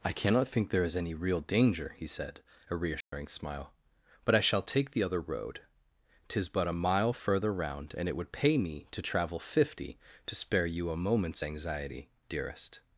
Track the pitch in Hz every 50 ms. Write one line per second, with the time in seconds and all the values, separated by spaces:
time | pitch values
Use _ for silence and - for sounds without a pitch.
0 | - - - - - 101 107 127 131 - - 120 104 - - 92 90 85 82 90
1 | 85 82 82 80 87 92 90 82 73 - 95 110 127 123 92 78 73 - - -
2 | 80 76 - - 73 69 - - _ _ - - - - 87 85 87 82 78 76
3 | - _ - 73 73 - - - - 76 73 71 69 - _ _ _ _ _ _
4 | _ _ - _ _ - 110 107 107 - - 98 - - - 139 143 - - 117
5 | 98 87 90 87 80 - 73 55 52 60 - - - _ _ _ _ _ _ _
6 | _ _ _ _ _ _ - 110 90 - - 101 87 85 85 85 87 90 95 98
7 | 107 117 123 - - - 98 98 98 107 101 90 82 73 69 71 78 76 - -
8 | 90 90 69 71 - - - - - 147 160 139 98 80 78 71 - - - -
9 | - - - 92 85 85 87 - - - - 151 139 - - - 69 - - _
10 | _ - - - _ - - - - - - 95 85 85 85 85 87 85 80 82
11 | 90 98 117 110 92 80 78 - - 76 76 76 78 82 76 73 71 69 65 -
12 | - _ _ _ _ _ 85 73 67 67 - - - - - - _ _ _